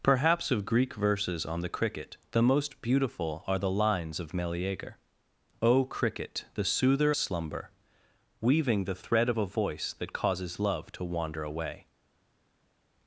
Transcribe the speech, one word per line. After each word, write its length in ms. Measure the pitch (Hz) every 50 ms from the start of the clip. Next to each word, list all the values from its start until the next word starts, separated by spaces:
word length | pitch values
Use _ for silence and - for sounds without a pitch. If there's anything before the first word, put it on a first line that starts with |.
| -
Perhaps 460 | 139 135 123 139 160 170 165 - -
of 160 | 127 107 101
Greek 300 | - 113 120 131 127 -
verses 500 | 101 101 104 104 98 - - 90 82 80
on 140 | 82 82 85
the 100 | 87 90
cricket, 480 | - - 113 110 - - 73 - - _ _ _
the 100 | - 117
most 400 | 117 123 135 147 143 - - _
beautiful 640 | - 117 127 139 135 123 - - 82 80 76 78 -
are 140 | - 95 95
the 100 | 98 95
lines 500 | 95 101 107 107 104 90 85 80 78 -
of 140 | 85 76 -
Meleager: 640 | 90 87 85 87 87 90 95 95 - - - - _ _ _ _ _ _ _ _ _ _ _ _ _
"O 240 | - 117 127 135 131
cricket, 600 | 131 - - - 110 - - - - _ - - - _
the 100 | - 98
soother 480 | - - - 127 131 135 135 147 151 147
slumber... 560 | - - - 92 85 82 78 - - - - _ _ _ _ _ _ _ _ _ _ _ _ _ _
weaving 460 | - 120 143 160 147 131 110 101 95
the 80 | 95 92
thread 380 | - - - 117 113 117 123
of 80 | 113
a 100 | 110 104
voice 460 | 92 - 113 104 87 76 73 - -
that 200 | - _ 90 -
causes 460 | - - - 101 92 87 92 85 - -
love 320 | 104 101 92 78 76 -
to 140 | - - 92
wander 400 | 87 87 82 82 78 76 78 76
away! 420 | 76 76 82 80 73 76 - - _ _ _ _ _ _ _ _ _ _ _ _ _ _ _ _ _ _ _ _ _ _ _ _